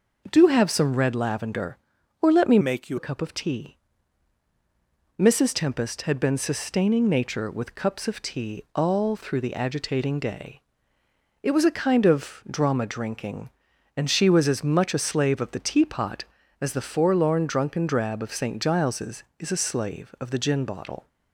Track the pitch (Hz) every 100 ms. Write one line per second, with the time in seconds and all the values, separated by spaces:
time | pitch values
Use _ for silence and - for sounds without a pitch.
0 | _ _ - 302 339 262 202 - 143 127
1 | 131 117 117 107 117 110 90 - _ _
2 | _ _ 320 320 349 226 139 127 - 123
3 | - 139 165 - 175 123 - _ _ _
4 | _ _ _ _ _ _ _ _ _ _
5 | _ - 202 - 262 - 151 123 117 -
6 | - 135 135 135 - 143 - 190 196 233
7 | 233 139 123 110 107 98 120 - 196 -
8 | - - - 139 110 107 - - 165 196
9 | 214 214 - 135 120 - 127 143 - 135
10 | 139 143 123 - - - _ _ _ _
11 | _ _ _ _ - 294 330 320 269 254
12 | 202 147 - - - 143 143 131 110 -
13 | 113 113 104 104 117 _ _ _ _ -
14 | 147 - 196 170 143 135 147 160 185 165
15 | - 156 139 139 117 - - 294 302 -
16 | 101 110 - _ _ _ 139 135 - 156
17 | 170 185 156 160 160 135 143 170 165 131
18 | 110 110 113 - 120 113 151 175 143 -
19 | 110 - _ _ 165 180 - 127 104 85
20 | - - 123 131 143 143 123 95 - -
21 | _ _ _